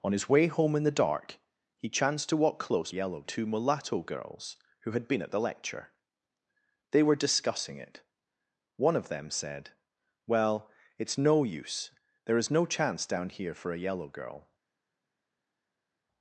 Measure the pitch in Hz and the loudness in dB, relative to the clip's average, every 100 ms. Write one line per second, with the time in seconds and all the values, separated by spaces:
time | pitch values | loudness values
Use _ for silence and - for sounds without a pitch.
0 | 98 101 - 143 165 160 156 151 151 143 | 0 -2 4 4 4 2 2 2 2 2
1 | 87 76 - - _ _ _ _ 110 - | 2 0 -6 -20 _ _ _ _ -6 0
2 | 139 147 - 156 151 - - 98 82 92 | 0 0 0 2 2 2 0 0 0 -4
3 | 95 82 - - 110 110 123 147 - 101 | -4 -4 -6 -4 -2 0 0 -2 -2 -4
4 | 82 67 - - - - _ _ 117 113 | -4 -8 -8 -12 -14 -14 _ _ -4 -4
5 | 113 127 76 101 113 - - - - _ | -2 -2 0 -2 -2 -4 -10 -10 -14 _
6 | _ _ _ _ _ _ _ _ _ 147 | _ _ _ _ _ _ _ _ _ 6
7 | 151 147 143 - 120 - - 69 - - | 6 6 4 2 0 -2 -8 -10 -14 -18
8 | _ _ _ _ _ _ _ - 139 160 | _ _ _ _ _ _ _ 0 2 2
9 | - 76 76 - 76 71 - _ _ _ | -2 -8 -6 -8 -6 -10 -12 _ _ _
10 | _ _ - 113 110 107 - _ _ - | _ _ 0 2 2 0 -4 _ _ -8
11 | 113 - 143 156 127 76 - - - _ | -4 2 4 6 2 -2 -8 -10 -10 _
12 | _ _ - 117 113 151 170 - 147 85 | _ _ 0 0 4 2 2 0 -2 -2
13 | - 92 92 - 90 - 90 87 92 95 | -4 -4 -4 -6 -8 -6 -6 -4 -4 -4
14 | 73 69 62 71 _ _ _ _ _ _ | -6 -10 -10 -12 _ _ _ _ _ _
15 | _ _ _ _ _ _ _ _ _ _ | _ _ _ _ _ _ _ _ _ _
16 | _ _ | _ _